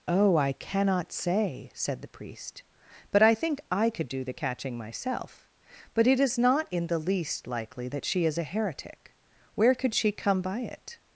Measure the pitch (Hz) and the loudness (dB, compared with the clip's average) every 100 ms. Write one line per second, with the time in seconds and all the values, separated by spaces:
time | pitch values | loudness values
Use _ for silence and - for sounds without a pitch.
0 | - 180 208 165 139 139 - 196 196 185 | 0 4 4 4 2 -2 -4 0 2 0
1 | - - 175 190 202 123 - - - 127 | -2 -4 0 0 0 -4 -12 -8 -6 -4
2 | 127 - 101 - - - _ _ - - | -8 -12 -12 -12 -14 -16 _ _ -20 -20
3 | - 202 220 220 330 285 _ 185 226 - | 2 6 6 4 0 -4 _ 0 0 0
4 | 139 135 131 127 139 123 135 120 107 - | -4 -4 -4 -4 -4 -4 -6 -6 -8 -6
5 | 247 247 - - _ _ _ - - - | -4 -4 -6 -14 _ _ _ -20 -4 2
6 | 226 262 269 233 247 277 311 175 170 165 | 4 4 2 2 2 2 0 -4 0 -2
7 | 156 196 165 - - 120 113 - 123 139 | 0 -2 -2 -8 -6 -6 -6 -8 -6 -6
8 | - 185 165 151 143 196 208 - - - | -4 0 0 0 -4 -2 -2 -4 -12 -16
9 | - _ _ _ _ - 226 254 254 - | -20 _ _ _ _ 2 4 4 0 2
10 | 214 - 208 190 185 208 240 - - - | 0 2 0 0 0 -4 -6 -10 -14 -18
11 | _ | _